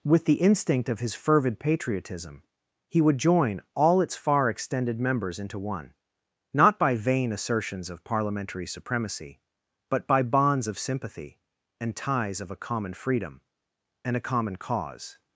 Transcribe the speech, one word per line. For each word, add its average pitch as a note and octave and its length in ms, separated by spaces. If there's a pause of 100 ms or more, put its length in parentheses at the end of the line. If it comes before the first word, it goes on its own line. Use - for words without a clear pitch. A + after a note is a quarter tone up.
With D#3+ 220
the D3+ 160
instinct E3+ 480
of A2 100
his A#2 140
fervid C3 460
patriotism F2+ 800 (480)
he E3 120
would D3 180
join C#3+ 420 (140)
all E3+ 260
its - 160
far C#3 320
extended A#2+ 500
members A2 400
into G2+ 200
one, F#2 340 (580)
not E3 280
by C#3 160
vain B2+ 360
assertions G2+ 580
of F2 140
parliamentary G#2 640
supremacy, F2+ 760 (500)
but B2+ 180
by C3+ 160
bonds C3+ 440
of G#2 120
sympathy G#2+ 600 (400)
and A#2 160
ties G#2+ 460
of F2+ 80
a F#2 60
common G#2 400
freedom G2+ 460 (600)
and B2 140
a A#2+ 40
common A2+ 340
cause. E2+ 640 (160)